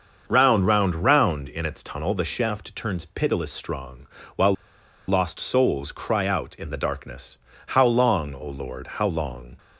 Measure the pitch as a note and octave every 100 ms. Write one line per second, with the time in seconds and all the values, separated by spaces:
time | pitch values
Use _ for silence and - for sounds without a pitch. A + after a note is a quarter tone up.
0 | _ _ _ A#2+ C3+ G#2+ F#2+ G#2 G2 E2
1 | G#2+ D3 G#2+ D2+ C2+ E2 D#2+ - - D2+
2 | D#2+ G2+ D#2+ - A#2 G#2+ - - A2 F2+
3 | - - D3 G2+ D2+ - - C#2+ C2 C2+
4 | C#2 - - - G2 G2 _ _ _ _
5 | - F#2+ F2+ - - B2+ B2 C#2+ C#2 -
6 | - G#2+ F#2+ F2+ C2 - D2+ D2 D2+ C#2
7 | - B1 - - _ - - C3 B2 A#2
8 | B2 F#2 D2 C2+ C#2+ C#2 C2 B1+ B1+ -
9 | G#2 E2 C#2+ A#1+ A#1+ A#1+ _